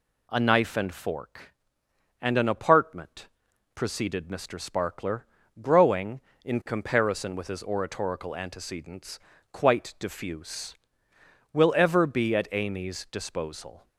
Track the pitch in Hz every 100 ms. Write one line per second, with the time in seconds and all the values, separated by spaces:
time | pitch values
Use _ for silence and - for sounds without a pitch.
0 | _ _ _ 120 117 117 113 113 98 -
1 | - 78 - - - _ _ _ _ _
2 | _ _ 123 123 117 107 - 160 - 90
3 | 80 - - _ _ _ _ - 113 -
4 | 104 92 82 95 - 87 - 92 87 -
5 | 95 113 _ _ _ - 117 165 160 95
6 | 101 131 _ _ - 120 - 110 - 120
7 | 107 95 101 92 90 92 101 101 92 -
8 | 98 90 92 78 92 92 - 90 82 92
9 | - - _ _ _ - 135 123 - -
10 | 101 - 95 80 82 - - - _ _
11 | _ _ - _ _ 151 160 147 175 175
12 | 160 127 113 107 104 104 104 95 92 90
13 | - 101 - 90 80 76 - 55 _